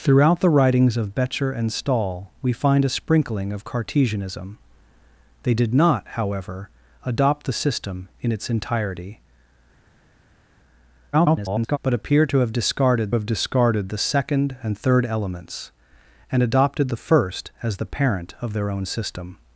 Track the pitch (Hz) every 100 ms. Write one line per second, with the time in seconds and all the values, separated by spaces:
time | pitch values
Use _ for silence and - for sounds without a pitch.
0 | - 135 147 175 180 147 131 127 127 113
1 | 104 131 127 - 135 123 113 - - 123
2 | 98 90 95 _ 127 120 139 139 135 -
3 | - 160 143 107 98 101 - 123 110 147
4 | 123 104 95 90 92 104 _ _ _ _
5 | _ _ _ _ 131 113 117 127 170 117
6 | - - 101 98 92 92 101 _ _ _
7 | - 113 139 147 - - 147 - - 92
8 | 90 _ 120 110 - 113 - 117 104 90
9 | 92 104 _ _ _ _ _ _ _ _
10 | _ _ _ _ _ _ _ _ _ _
11 | _ 147 170 156 98 107 113 131 139 120
12 | - 147 151 135 123 117 - - 131 120
13 | 104 113 107 113 - 131 120 110 98 107
14 | - 143 135 139 139 131 113 104 131 127
15 | 120 110 98 87 87 - - _ _ -
16 | _ _ _ 127 120 131 139 - 131 117
17 | - 156 92 - - _ 117 98 - -
18 | 139 95 87 - 117 104 104 98 98 -
19 | 107 - 90 98 _